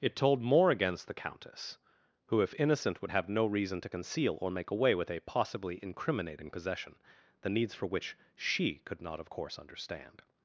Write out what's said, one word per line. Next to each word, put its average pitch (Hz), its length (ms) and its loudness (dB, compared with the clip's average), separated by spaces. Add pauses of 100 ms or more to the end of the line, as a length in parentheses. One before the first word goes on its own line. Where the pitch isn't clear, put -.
It 131 140 0
told 139 260 4
more 151 300 8
against 92 360 2
the - 60 -10
Countess, - 640 -10 (500)
who, 113 140 4
if 92 140 2
innocent, 143 460 2
would 85 100 -6
have 87 180 0
no 110 180 2
reason 98 360 0
to - 80 -10
conceal 92 520 -2
or 92 120 -2
make 90 180 -4
away 117 240 4
with 87 160 0
a 85 120 -4
possibly 95 600 -2
incriminating 82 720 -4
possession, 87 460 -6 (440)
the 98 80 -2
needs 107 240 2
for - 140 -4
which 87 280 -4 (200)
she - 400 0 (100)
could - 160 -8
not 80 180 -6
of 80 120 -12
course - 280 -8
understand. - 640 -12 (240)